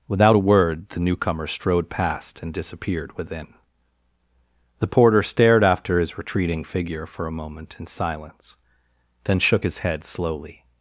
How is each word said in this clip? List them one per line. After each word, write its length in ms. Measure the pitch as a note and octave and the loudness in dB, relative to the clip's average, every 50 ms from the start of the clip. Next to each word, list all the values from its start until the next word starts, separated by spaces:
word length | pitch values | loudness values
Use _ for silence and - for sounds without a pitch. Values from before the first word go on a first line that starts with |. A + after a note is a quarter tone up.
| _ | _
Without 300 | - G#2 F#2+ G#2+ A2 A2 | -4 2 4 6 6 6
a 40 | G#2 | 4
word 500 | F#2+ G2 G#2 G2 F2+ E2 D#2+ D#2+ F#2+ _ | 6 6 6 6 6 2 0 -6 -10 _
the 100 | - F2 | -6 -2
newcomer 480 | F2 F2+ F2+ - - F#2 E2 D#2+ D#2 | 0 0 0 0 -2 -4 -4 -4 -6
strode 420 | - - - - G2 F2 F2 E2 _ | -8 -8 -6 -2 0 0 0 0 _
past 520 | - - F#2 E2 D2+ - - - - - | -4 -4 -2 -2 -4 -6 -8 -12 -12 -10
and 120 | - E2 D#2 | -10 -8 -8
disappeared 640 | E2 D#2+ - - - - - F#2 D#2 C#2+ C2+ - | -6 -8 -8 -10 -8 -6 -6 -6 -6 -8 -10 -10
within. 300 | - E2 - E2 D#2+ - - _ _ _ _ _ _ _ _ _ _ _ _ _ _ _ _ _ _ _ _ _ _ _ _ _ _ | -10 -10 -8 -8 -10 -12 -14 _ _ _ _ _ _ _ _ _ _ _ _ _ _ _ _ _ _ _ _ _ _ _ _ _ _
The 80 | A2 | -6
porter 340 | G2 - C3 A#2+ A#2 G#2+ G#2+ | 0 4 6 6 8 6 4
stared 420 | F#2+ - - - A#2 A2+ A#2 A2 G#2 | 2 2 2 4 6 6 6 6 6
after 360 | F#2+ F2+ - _ - F2+ F2 | 4 4 2 _ 0 0 0
his 180 | E2+ D#2+ - | 0 -2 -6
retreating 460 | - E2 - - G2+ F2+ E2+ E2 D#2+ D#2+ | -12 -12 -6 -2 -2 0 0 -2 -4 -6
figure 420 | - - F#2+ F2 E2+ E2 D#2 D#2+ | -4 -4 -4 -4 -4 -8 -10 -10
for 220 | - - - E2+ | -12 -10 -8 -8
a 40 | D#2+ | -6
moment 440 | D#2+ D#2+ D#2 D#2 D#2 E2 D#2+ _ - - | -6 -8 -8 -10 -10 -14 -14 _ -14 -14
in 60 | G2 | -10
silence, 680 | - - - F#2+ E2+ D#2+ D2+ D2+ D#2 _ _ - - - _ _ _ _ _ _ _ _ _ _ _ _ _ _ | -8 -6 -4 -4 -4 -4 -6 -10 -16 _ _ -20 -20 -20 _ _ _ _ _ _ _ _ _ _ _ _ _ _
then 140 | - F#2+ F#2 | 0 0 2
shook 260 | - - D3+ B2 - | 2 2 2 2 0
his 160 | F#2 - - | -4 -6 -4
head 260 | - F2+ D#2+ D2 - | -4 -4 -4 -4 -6
slowly. 640 | - - - F2 E2 D#2+ D2 C#2+ C#2+ - _ _ _ _ _ | -8 -6 -4 -4 -4 -4 -6 -10 -16 -20 _ _ _ _ _